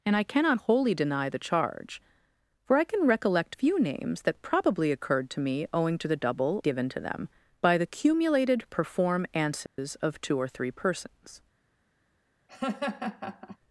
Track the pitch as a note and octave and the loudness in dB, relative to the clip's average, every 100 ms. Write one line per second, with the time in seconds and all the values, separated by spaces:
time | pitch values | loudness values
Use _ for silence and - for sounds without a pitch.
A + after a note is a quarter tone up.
0 | G#3+ G#3 G3+ C#4+ D#4+ A#3+ - A#3+ B3+ D#3+ | 2 2 2 2 2 2 2 2 4 2
1 | D3 C#3 C3+ C3+ - E3+ B2+ G1+ - - | 0 0 -2 -4 0 0 0 -4 -14 -18
2 | _ _ _ _ _ _ _ C4+ E4 G#4+ | _ _ _ _ _ _ _ 2 2 2
3 | D4 A3+ G#3 F3+ E3+ - C#4 F#4+ F3 - | 4 4 2 2 0 -2 0 2 0 -2
4 | - E3+ - - - F4 F4 F3+ D#3 C#3 | -6 -2 -2 -2 0 2 2 2 0 0
5 | - C3+ C3 - C#3 C3+ D#3+ E3+ E3 E3 | 0 0 0 -4 -2 -2 -2 0 0 0
6 | D#3 D3+ B2 B2+ C3+ G3+ D3 B2+ B2+ - | -2 -2 -2 0 -2 0 -2 0 -4 -4
7 | - - - _ _ _ F3 F3 F3 - | -6 -8 -10 _ _ _ 4 4 0 0
8 | D4 D#4+ E4 C#4+ C4 B3 - - D#3+ - | 2 4 2 2 2 0 0 -4 -2 0
9 | F3+ F3+ F3 D#3+ D3+ D3 - - C#3 - | 0 0 -2 -2 -2 -2 -10 -10 -10 -4
10 | D#3 - - C#3 C3 - B2+ - F#3+ E3+ | -6 -4 -2 -2 -2 -4 -6 -2 -4 -4
11 | - _ - - _ _ _ _ _ _ | -10 _ -20 -20 _ _ _ _ _ _
12 | _ _ _ _ _ - C4 - C#4 - | _ _ _ _ _ -8 -8 -4 -6 -6
13 | A3+ - G#3 - - - _ | -10 -8 -14 -14 -20 -20 _